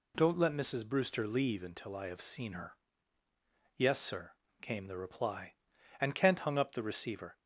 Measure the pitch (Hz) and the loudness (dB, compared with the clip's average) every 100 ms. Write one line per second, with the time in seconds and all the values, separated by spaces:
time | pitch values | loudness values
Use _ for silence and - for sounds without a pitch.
0 | _ - 160 175 170 147 135 123 110 135 | _ 4 4 6 2 2 0 -2 0 0
1 | 127 - 107 120 135 101 90 87 107 98 | 0 -2 0 2 0 0 -6 -10 -8 -6
2 | 95 87 - - 117 87 85 - _ _ | -6 -4 -4 -4 -6 -8 -12 -16 _ _
3 | _ _ _ _ _ _ _ - 127 139 | _ _ _ _ _ _ _ 2 2 4
4 | - 92 85 _ _ _ - 107 95 92 | 0 -2 -10 _ _ _ -6 -6 -4 -8
5 | 92 - 113 95 92 _ _ _ - - | -8 -2 -2 -2 -12 _ _ _ -20 -4
6 | 139 - 190 180 156 143 139 - 107 98 | -2 6 4 6 0 0 0 -2 -2 -2
7 | 120 101 87 - | -2 -4 -10 -14